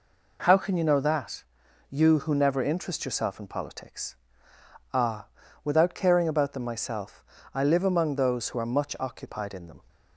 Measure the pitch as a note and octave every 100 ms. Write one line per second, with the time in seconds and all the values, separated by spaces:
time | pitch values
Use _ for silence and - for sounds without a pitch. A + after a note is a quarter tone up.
0 | _ _ _ _ - F#3+ - F3+ D#3+ C#3+
1 | C#3+ D#3 A#2 - _ _ _ _ _ C#3
2 | D#3+ D#3 D#3+ C#3+ C#3 C3+ A#2+ F3 - -
3 | B2+ - G#2 - G2+ G2 D#2 - - -
4 | - - _ _ _ - - - _ C3
5 | A#2+ G#2+ - _ - - D3 D3 F3 -
6 | F#3 F3 E3+ D3 C#3+ C3+ A#2+ A#2 - A2
7 | G2+ - _ - - C3 C#3+ E3+ F#3 F3
8 | D#3+ C#3 C3 B2 - B2 A#2 C3 C#3+ -
9 | C3 - C3 - G#2 F#2 E2+ - _ _
10 | _